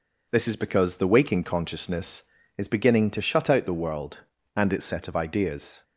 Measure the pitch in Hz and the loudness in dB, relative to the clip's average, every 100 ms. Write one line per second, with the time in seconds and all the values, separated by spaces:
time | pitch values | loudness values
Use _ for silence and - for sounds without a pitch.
0 | _ _ _ 117 - 104 104 101 90 - | _ _ _ 2 2 0 0 2 2 0
1 | 92 113 147 92 82 87 82 - - 87 | 4 4 4 -2 -2 -4 -4 -6 -4 -2
2 | - - _ _ _ - 98 110 123 117 | -2 -4 _ _ _ -10 -4 2 4 4
3 | 107 104 - 160 - 135 - 85 82 76 | 2 0 0 0 2 0 0 -4 -4 -4
4 | 71 - _ _ _ - 101 92 - 87 | -8 -14 _ _ _ 0 0 2 0 -2
5 | - 85 80 104 92 73 - - _ | -4 -4 -2 -2 -2 -4 -8 -8 _